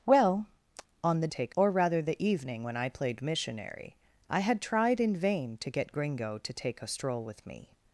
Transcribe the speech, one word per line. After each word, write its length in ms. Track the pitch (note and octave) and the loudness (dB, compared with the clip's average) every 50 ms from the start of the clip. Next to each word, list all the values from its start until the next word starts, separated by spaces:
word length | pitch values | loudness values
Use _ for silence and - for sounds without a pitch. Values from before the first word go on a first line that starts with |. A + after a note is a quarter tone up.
| _ | _
Well, 420 | A3+ C4+ C#4 A#3 F#3+ F#3 G3+ G#3+ - _ _ _ _ _ - _ _ _ _ - | 6 6 8 8 6 4 2 -4 -8 _ _ _ _ _ -20 _ _ _ _ 0
on 180 | E3+ E3 E3 | 0 2 2
the 60 | D#3+ | 0
take, 280 | D#3 - - B2 - - | -2 -2 -4 -4 -2 2
or 160 | F3+ G3 G3+ | 2 4 4
rather 300 | F#3 F#3 F3 F3 E3+ E3 | 4 4 2 4 2 2
the 200 | D3+ D#3 D#3 - - | 0 0 -2 0 2
evening 420 | G#3 G#3 E3 C3 C3 A#2+ A2 | 0 0 0 -2 -6 -8 -6
when 140 | A#2 A#2+ A#2 | -6 -4 -4
I 120 | A#2+ B2 C3 | -2 -4 -4
played 320 | - - C#3 B2 A#2 - | -4 -2 -4 -4 -2 -2
missionary, 760 | C3 D3+ D#3+ D#3 - B2 A2+ A2 G2 - - - - - _ _ _ _ _ _ _ _ | -4 -4 -4 -2 -4 -6 -6 -8 -8 -10 -12 -12 -14 -16 _ _ _ _ _ _ _ _
I 80 | - F3+ | -2 0
had 240 | G3 G#3+ B3 G#3 | 2 2 0 0
tried 380 | - - A#3 A3 A3+ A#3+ B3+ A#3+ | -2 0 2 2 4 4 4 4
in 160 | A#3 A3 G3+ | 2 0 2
vain 400 | E3+ F3 G3 G#3 F3 C3 A#2 A2+ - | 2 2 0 2 0 -2 -6 -8 -8
to 120 | - C#3 | -8 -4
get 200 | B2 C#3+ - - | -4 -4 -4 -2
Gringo 480 | - C#3+ D3 D3 C#3+ B2 A2+ G#2+ G#2+ G#2+ | -4 -4 -2 -2 -2 -4 -4 -6 -6 -8
to 140 | - - | -8 -10
take 280 | B2 - - B2+ A2+ - | -10 -4 -4 -4 -4 -4
a 60 | A2 | -8
stroll 380 | G#2+ - - - C3+ B2 A#2 A2 | -8 -8 -6 -4 -4 -4 -4 -6
with 200 | A2 G#2+ - _ | -8 -12 -12 _
me. 300 | - B1 - - _ _ _ _ _ | -14 -14 -14 -16 _ _ _ _ _